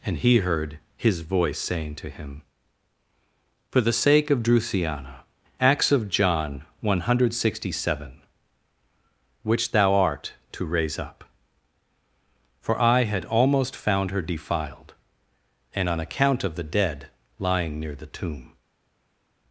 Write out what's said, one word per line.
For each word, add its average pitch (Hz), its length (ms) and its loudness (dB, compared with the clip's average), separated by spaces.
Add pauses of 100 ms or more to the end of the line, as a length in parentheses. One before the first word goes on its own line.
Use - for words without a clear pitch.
And 87 140 -2
he 123 200 4
heard 80 420 0 (180)
(his) 95 240 2
voice 82 380 0
saying 78 380 -4
to 78 120 -10
him." 71 320 -12 (1300)
For 127 100 4
the 113 120 2
sake 147 380 4
of 131 100 2
Drusiana, 82 840 0 (340)
ACTS 139 320 4
OF 117 180 2
JOHN 78 560 0 (140)
one 101 220 2
hundred 120 340 2
sixty 101 420 -4
seven 73 420 -4 (1300)
which 110 280 0
thou 98 220 4
art 87 400 0 (180)
to - 140 -6
raise 80 340 -2
up, - 240 -10 (1400)
for 113 200 -2
I 120 260 4
had 104 200 -4
almost 131 500 2
found 98 360 0
her 98 100 -2
defiled 80 720 -6 (800)
and 95 140 -2
on 85 120 0
account 135 440 0
of 87 120 -4
the 87 80 -6
dead 80 440 -4 (300)
lying 87 420 -2
near 78 160 -6
the 71 120 -12
tomb." 71 460 -8 (960)